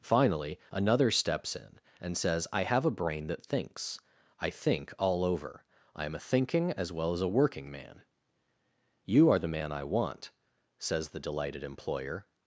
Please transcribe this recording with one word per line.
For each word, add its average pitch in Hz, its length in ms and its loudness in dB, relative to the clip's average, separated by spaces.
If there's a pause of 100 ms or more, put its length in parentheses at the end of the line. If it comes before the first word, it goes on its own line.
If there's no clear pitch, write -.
Finally 87 560 2 (140)
another 110 400 4
steps - 460 -2
in, 52 200 -16 (220)
and 90 160 -4
says, 82 380 0
"I 98 100 0
have 127 220 2
a 151 60 4
brain 78 360 -2
that - 180 -6
thinks; - 540 -6 (400)
I 82 100 -2
think 82 480 -2
all 90 280 2
over; 73 400 -2 (280)
I 76 120 -6
am 78 100 -4
a - 100 -10
thinking 165 460 2
as 87 180 -4
well 82 220 -2
as 87 80 0
a 92 80 0
working 92 420 0
man!" - 340 -16 (1040)
"You 139 260 8
are 92 80 4
the 82 80 -2
man 78 240 -2
I 71 100 -4
want," 85 480 -4 (480)
says 80 300 -4
the 80 120 -10
delighted 73 440 -4
employer. 69 640 -6 (180)